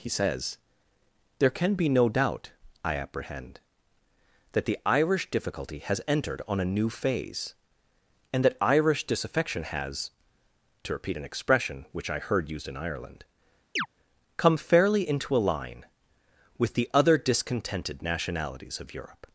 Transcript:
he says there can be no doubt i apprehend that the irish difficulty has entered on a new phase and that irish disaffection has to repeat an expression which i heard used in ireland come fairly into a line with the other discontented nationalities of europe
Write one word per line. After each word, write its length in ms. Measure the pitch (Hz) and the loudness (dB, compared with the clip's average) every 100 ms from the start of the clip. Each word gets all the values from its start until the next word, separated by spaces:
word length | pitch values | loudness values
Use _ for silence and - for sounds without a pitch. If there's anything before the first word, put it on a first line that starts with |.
he 80 | 113 | -4
says 480 | - 98 65 - - _ _ _ _ _ _ _ _ | 0 0 0 -6 -10 _ _ _ _ _ _ _ _
there 140 | 135 | 2
can 240 | - 180 | 4 0
be 120 | 185 160 | 2 4
no 220 | 127 120 | 6 6
doubt 400 | 123 131 60 - _ - _ | 4 0 -2 -12 _ -20 _
i 120 | 82 | -2
apprehend 640 | 73 67 69 67 71 64 - _ _ _ _ _ _ _ _ _ | -2 -4 -8 -8 -10 -12 -18 _ _ _ _ _ _ _ _ _
that 120 | 107 | -2
the 140 | 104 104 | -2 -2
irish 460 | - 127 160 190 - | 2 2 2 0 0
difficulty 480 | 117 - - 69 73 | -2 -4 -8 -8 -10
has 240 | - 101 - | -2 -2 0
entered 340 | 147 107 76 - | -2 -2 -6 -2
on 120 | 98 | 0
a 120 | 92 | 2
new 180 | 101 113 | 2 0
phase 640 | - 135 113 50 - - _ _ _ _ _ _ _ _ | 0 -2 -2 -6 -8 -10 _ _ _ _ _ _ _ _
and 100 | 131 | 0
that 140 | 127 - | 0 0
irish 440 | 104 147 156 147 | 2 4 4 0
disaffection 580 | - 113 - - 160 - | -2 -4 -2 -4 -4 -6
has 480 | 76 73 69 69 - _ _ _ _ _ _ _ | -4 -6 -6 -8 -10 _ _ _ _ _ _ _
to 80 | - | -6
repeat 240 | 71 - 80 | -4 -4 -6
an 80 | |
expression 600 | 67 - - 131 - 67 - | -6 -8 2 2 2 -10 -8
which 180 | 85 - | -8 -4
i 80 | 76 | -6
heard 320 | - 101 73 | 0 0 0
used 180 | 76 - | -8 -8
in 100 | 67 | -6
ireland 480 | 85 67 62 - - _ _ _ _ - - _ _ _ _ - | -6 -6 -10 -16 -20 _ _ _ _ -6 -6 _ _ _ _ 2
come 220 | 170 160 | 4 4
fairly 500 | - 170 202 208 175 | 4 4 6 2 0
into 260 | 143 - | -2 2
a 60 | 131 | 2
line 460 | 95 76 64 60 - _ _ _ _ _ _ - | 2 0 -6 -12 -20 _ _ _ _ _ _ -2
with 160 | 117 | 0
the 160 | - - | 0 4
other 240 | 139 147 156 | 4 6 6
discontented 840 | - 117 - 123 - 95 - 71 | 4 2 0 -4 -2 -6 -6 -6
nationalities 760 | 82 85 - 85 73 65 - - | -4 -2 -2 -2 -4 -6 -12 -10
of 160 | - | -10
europe 300 | 76 - - - | -10 -12 -18 -20